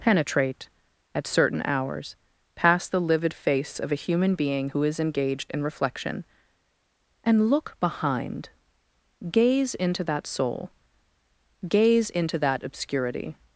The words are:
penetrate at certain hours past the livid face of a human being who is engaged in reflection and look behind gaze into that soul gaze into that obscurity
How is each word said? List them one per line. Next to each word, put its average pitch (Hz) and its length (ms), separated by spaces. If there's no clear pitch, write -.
penetrate 147 640
at - 140
certain 151 360
hours 143 520
past 175 360
the 180 120
livid 160 320
face - 480
of 147 100
a 147 100
human 180 320
being 139 360
who 143 160
is 151 160
engaged 139 500
in 147 140
reflection - 600
and 220 260
look 294 300
behind 143 720
gaze 254 420
into 180 300
that 151 240
soul - 420
gaze 226 440
into 165 260
that 139 260
obscurity 131 760